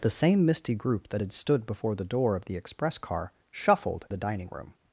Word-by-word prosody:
The 115 - +3
same 170 - +6
misty 160 -7 +2
group 110 -2 -2
that 105 - -3
had 100 -1 -4
stood 140 -1 +3
before 110 0 -3
the 95 -2 -6
door 120 +1 +1
of 95 +1 -6
the 95 - -7
express 90 - -3
car - - -6 0.2
shuffled - - +2
the 100 - -6
dining 100 -2 -5
room. - - -13
105 Hz, 220 wpm, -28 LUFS, 100-125 Hz, 0.2 s, same